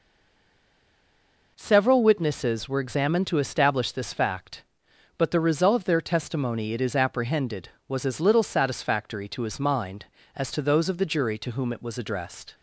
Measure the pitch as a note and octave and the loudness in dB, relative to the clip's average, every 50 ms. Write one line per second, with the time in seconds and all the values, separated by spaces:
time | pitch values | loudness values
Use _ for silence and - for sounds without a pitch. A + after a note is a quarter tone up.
0 | _ _ _ _ _ _ _ _ _ _ _ _ _ _ _ _ _ _ _ _ | _ _ _ _ _ _ _ _ _ _ _ _ _ _ _ _ _ _ _ _
1 | _ _ _ _ _ _ _ _ _ _ _ - - - A3 G3+ G3 A#3+ C4 B3+ | _ _ _ _ _ _ _ _ _ _ _ -20 2 4 6 6 8 6 4 6
2 | A3+ G#3+ G#3 G#3 E3 D3+ C3+ - - B2 A2+ A2 - - C3+ C#3 C3 B2 - C#3+ | 6 6 4 4 2 -2 0 0 0 0 0 -2 -4 -4 -4 -4 -4 -2 -2 0
3 | C#3 D3 E3 F3+ F#3+ - F3+ D3 C#3 - - - C#3+ C#3+ C3+ C3 A#2+ - - C3 | 0 2 2 0 0 0 0 -2 -2 0 2 4 4 4 4 2 -2 -2 -4 -6
4 | A#2+ - - - C3+ G#2+ F#2 F#2 _ - - - _ _ _ _ _ _ _ _ | -8 -6 -4 -2 -2 -2 -2 -6 _ -16 -20 -20 _ _ _ _ _ _ _ _
5 | _ _ _ - E3+ - - E3+ D#3+ E3 D#3+ C#3 F3+ G3 A#3 A3+ F#3 - E3+ E3 | _ _ _ -2 -2 0 2 2 2 2 2 4 4 4 4 2 2 0 0 0
6 | - - F3 E3 - - - D3+ C3+ B2 A#2 A2+ G#2+ G#2+ A2 A#2 C3 B2 - C#3 | 0 0 -2 -2 -2 -2 -4 -2 -2 -2 -2 -2 -2 -4 -2 -2 -2 0 2 2
7 | C3 B2+ - B2 A#2 A#2+ E3 D3+ C3+ A#2 A2 F#2+ - - _ _ _ _ C3+ C3 | 0 0 0 -4 -2 -2 -2 -2 -2 -2 -4 -8 -10 -14 _ _ _ _ -6 -2
8 | - C3+ A#2+ - D#3+ G3 A3 A#3 G#3 - - E3 C#3 B2+ B2 - - - A2+ G#2+ | -2 -4 -2 2 2 4 4 4 2 2 0 0 0 0 -2 -6 -2 -2 -2 -2
9 | - - - G#2 G2+ G2+ - - A#2 A2 - - C#3 C#3+ C#3+ B2 G2+ F#2 F#2+ G#2 | -2 -6 -8 -8 -8 -8 -6 -4 -4 -4 -4 -2 -2 0 0 0 -2 -6 -10 -12
10 | - _ _ _ _ _ _ - C3+ - - D#3 C3+ C#3+ D3 D#3+ D#3+ F3 F3+ F3 | -16 _ _ _ _ _ _ -8 -6 -4 -4 -2 0 2 2 2 2 0 -2 -2
11 | F#3+ D#3+ - D#3+ C3 A2+ G#2+ A2 - B2 G#2+ C3 C3 A#2+ A#2+ - - A#2+ A2 - | -2 -2 0 0 0 0 -2 -4 -6 -6 -4 -4 -2 -4 -4 -4 -6 -8 -8 -6
12 | A2 A#2 G#2+ F#2 F2 G2 - - - - - _ | -6 -4 -4 -6 -6 -8 -12 -18 -18 -20 -20 _